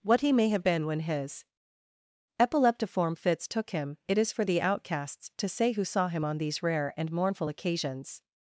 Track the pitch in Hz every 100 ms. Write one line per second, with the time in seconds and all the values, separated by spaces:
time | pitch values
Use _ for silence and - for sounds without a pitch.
0 | 196 240 294 254 220 208 180 170 151 156
1 | 160 151 139 - _ _ _ _ _ _
2 | _ _ _ - 240 311 247 233 208 -
3 | 165 165 185 165 - 226 - 160 143 151
4 | - 196 220 - 190 170 185 202 - 151
5 | 143 - - - 190 - 233 208 190 202
6 | 180 165 151 151 151 147 170 160 143 -
7 | 160 165 190 190 151 151 180 170 143 131
8 | 139 - _ _